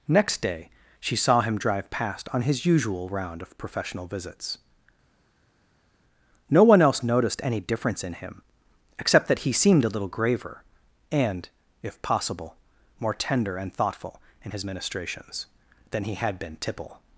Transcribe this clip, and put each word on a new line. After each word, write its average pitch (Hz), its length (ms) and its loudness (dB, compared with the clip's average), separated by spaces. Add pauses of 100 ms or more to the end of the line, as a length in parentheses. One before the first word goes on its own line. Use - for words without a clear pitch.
Next 185 340 2
day 85 280 -4 (300)
she - 160 -4
saw 120 260 4
him 110 160 0
drive 101 320 -2
past - 440 -6
on 123 100 0
his 131 220 -2
usual 110 440 2
round 90 320 -6
of - 160 -16
professional - 500 -8
visits. 95 500 -10 (1900)
No 156 140 8
one 214 200 10
else 139 200 4
noticed 120 400 0
any 117 180 -2
difference 113 440 -4
in 87 100 -8
him, - 280 -14 (560)
except - 300 4
that 135 120 2
he 127 120 0
seemed 170 320 6
a 110 40 0
little 101 200 -4
graver, 113 540 -4 (480)
and, 110 380 -2 (340)
if - 200 -10
possible, 87 540 -4 (440)
more 110 140 -2
tender 107 420 -2
and 95 180 -8
thoughtful 98 460 -4 (240)
in 104 80 -10
his 101 140 -8
ministrations, - 840 -10 (440)
than 104 140 -4
he 104 100 -4
had 98 240 -4
been 80 180 -10
tipple. - 440 -10 (180)